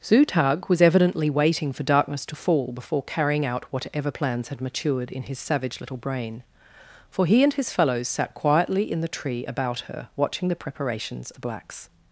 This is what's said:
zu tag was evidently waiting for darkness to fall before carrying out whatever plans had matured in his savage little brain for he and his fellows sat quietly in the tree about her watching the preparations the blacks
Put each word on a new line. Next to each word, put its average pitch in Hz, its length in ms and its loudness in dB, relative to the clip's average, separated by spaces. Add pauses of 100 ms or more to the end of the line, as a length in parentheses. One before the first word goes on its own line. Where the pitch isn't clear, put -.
zu 254 220 6
tag 156 420 0
was 175 140 4
evidently 175 480 6
waiting 147 440 2
for - 100 -6
darkness 143 420 2
to - 100 -10
fall 139 360 0
before 127 320 -4
carrying 147 420 0
out 123 240 -4
whatever 143 400 -4
plans 123 380 -4
had 139 120 -10
matured 127 520 -4
in 131 120 -8
his 131 140 -8
savage 131 420 -4
little 127 180 -10
brain 120 440 -6 (680)
for 190 180 0
he 233 160 6
and 285 100 4
his - 180 -4
fellows 123 360 0
sat - 260 -4
quietly 180 580 2
in 165 100 -2
the 160 60 -2
tree 123 380 -6
about 123 360 -4
her - 340 -10
watching - 320 -2
the 180 80 0
preparations 123 800 -6
the - 60 -20
blacks - 480 -10 (240)